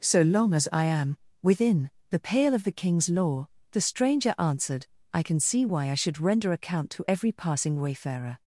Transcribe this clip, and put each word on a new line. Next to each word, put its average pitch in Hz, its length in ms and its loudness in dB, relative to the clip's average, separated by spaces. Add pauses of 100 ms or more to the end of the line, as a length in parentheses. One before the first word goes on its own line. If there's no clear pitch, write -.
"So 175 200 4
long 196 320 4
as 147 180 2
I 160 120 2
am 147 320 0 (260)
within 185 480 2 (160)
the 175 120 -2
pale 262 360 2
of 214 80 0
the 196 100 -2
king's 170 380 0
law," 160 380 0 (240)
the 220 80 -2
stranger 254 580 0
answered, 143 480 -2 (260)
"I 165 120 0
can 160 160 0
see 247 260 0
why 147 240 -2
I 139 60 -2
should 151 240 -4
render 196 320 2
account 165 400 -4
to - 140 -8
every 196 260 0
passing 151 480 -2
wayfarer." 131 580 -6 (220)